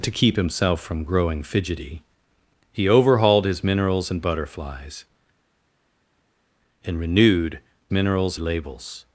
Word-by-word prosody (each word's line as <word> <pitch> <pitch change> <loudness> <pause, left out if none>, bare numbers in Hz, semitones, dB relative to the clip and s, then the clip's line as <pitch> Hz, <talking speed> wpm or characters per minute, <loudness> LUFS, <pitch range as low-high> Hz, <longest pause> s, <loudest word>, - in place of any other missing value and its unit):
To 130 - -3
keep 115 0 +3
himself 90 -2 -1
from 80 -1 -7
growing 85 -3 -1
fidgety, 85 -2 -5 0.7
he 100 -1 -1
overhauled 110 -5 +5
his 95 -2 -3
minerals 95 -1 0
and 90 - -4
butterflies, 75 -4 -8 1.8
and 85 -3 -6
renewed 85 -1 +3 0.3
minerals 95 -1 0
labels. 80 -6 -7
90 Hz, 105 wpm, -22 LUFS, 80-100 Hz, 1.8 s, overhauled